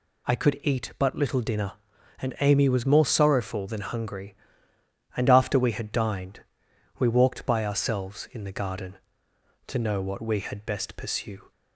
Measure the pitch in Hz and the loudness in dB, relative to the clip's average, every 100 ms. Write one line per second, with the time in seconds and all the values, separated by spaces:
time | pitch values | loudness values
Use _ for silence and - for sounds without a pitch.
0 | _ _ - 123 147 - - 131 - - | _ _ -2 2 2 2 -2 -2 -6 -2
1 | 139 147 143 131 110 107 98 - _ _ | -2 0 -2 -2 -2 -2 -4 -6 _ _
2 | _ - 131 - 143 143 139 127 123 147 | _ -8 -8 2 4 6 6 2 4 4
3 | 151 - 151 135 - 107 98 107 98 117 | 4 4 4 4 0 -6 -6 -6 -6 -6
4 | 110 98 101 _ _ _ _ _ _ _ | -6 -8 -12 _ _ _ _ _ _ _
5 | _ - 123 127 - 131 123 107 107 117 | _ -2 6 6 6 2 2 -2 -4 -2
6 | 113 98 92 - _ _ _ _ _ _ | -2 -2 -8 -14 _ _ _ _ _ _
7 | 123 120 127 - - 113 107 101 - 104 | 2 4 2 2 -2 0 0 -2 -2 -4
8 | 95 98 - 113 98 95 95 95 92 92 | -4 -10 -12 -8 -8 -4 -4 -4 -8 -12
9 | _ _ _ _ _ _ - 123 110 101 | _ _ _ _ _ _ -8 -4 0 0
10 | 95 98 113 104 - 104 - 104 - - | -2 -4 -2 -2 -2 -8 -6 -6 -6 -8
11 | - - - 95 - _ _ | -6 -6 -8 -12 -16 _ _